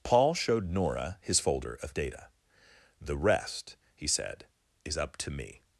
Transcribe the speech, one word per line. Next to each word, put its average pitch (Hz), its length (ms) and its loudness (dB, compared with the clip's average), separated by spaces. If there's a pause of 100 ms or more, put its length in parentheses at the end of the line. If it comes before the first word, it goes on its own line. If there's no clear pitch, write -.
Paul 131 300 6
showed 113 360 0
Nora 82 500 -2
his - 200 0
folder 65 460 0
of - 120 -10
data. - 360 -6 (720)
"The 71 160 -4
rest," - 600 0 (180)
he - 120 -10
said, - 400 -2 (380)
"is 73 120 -6
up 76 220 -4
to - 120 -6
me." 67 320 -10 (180)